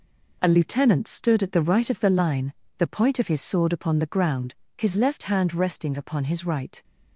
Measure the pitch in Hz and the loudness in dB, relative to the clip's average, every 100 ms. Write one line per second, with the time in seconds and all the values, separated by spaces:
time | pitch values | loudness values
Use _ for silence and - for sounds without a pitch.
0 | _ _ _ _ 175 170 165 247 269 151 | _ _ _ _ 4 4 2 2 4 2
1 | - - - 226 190 175 156 202 233 233 | 0 -2 0 2 2 0 2 0 0 0
2 | 196 185 170 139 135 - - _ 170 - | 2 2 2 0 -4 -8 -20 _ -4 0
3 | 247 254 220 156 - 180 170 170 160 156 | 0 0 -2 -2 0 0 0 0 0 0
4 | 160 190 170 131 123 - - - 214 185 | 0 0 0 -2 -6 -10 -20 -4 -2 0
5 | 262 - - 196 180 170 180 - 151 139 | 0 -2 -4 0 0 0 -2 -2 -4 -6
6 | - 151 135 170 175 147 127 - _ _ | -4 -4 -2 -4 -4 -4 -6 -14 _ _
7 | _ | _